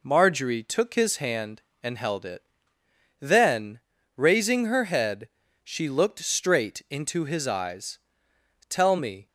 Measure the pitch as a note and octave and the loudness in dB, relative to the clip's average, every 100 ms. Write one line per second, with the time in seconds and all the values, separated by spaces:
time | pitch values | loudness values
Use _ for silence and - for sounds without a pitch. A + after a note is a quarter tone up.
0 | C3+ D3+ F#3+ C#3 C3 A#2 G#2+ - A#3 - | 2 4 4 2 -4 -4 -2 -2 0 0
1 | A3+ - C3 A2+ G#2+ A2 _ _ A#2+ A#2+ | 0 -2 -4 -4 -6 -12 _ _ -10 -4
2 | A#2 G2+ F#2 F2+ _ _ _ _ _ _ | -4 -4 -8 -14 _ _ _ _ _ _
3 | _ _ C#3 G#3+ G#3+ A#2 G#2+ A#2 _ _ | _ _ 2 4 6 2 -6 -16 _ _
4 | _ - D3 A3 G#3+ B3 A3+ C4 G#3 D#3 | _ 2 4 4 2 0 0 -2 0 -2
5 | A2 G2+ A2+ _ _ _ - - D#3 C3+ | -2 -4 -14 _ _ _ -14 -6 -2 2
6 | G#3 - - - F3+ E3 G#2+ - _ C#3+ | 0 0 -6 -4 2 2 0 -8 _ -8
7 | D3+ F3 D3 E3 B2+ G2 F2+ F#2 - - | -6 -4 -4 -4 -2 -4 -4 -8 -14 -16
8 | _ _ _ _ _ _ _ - F#3 F#3 | _ _ _ _ _ _ _ 2 2 2
9 | B2 F#2+ G#2 | -2 -8 -16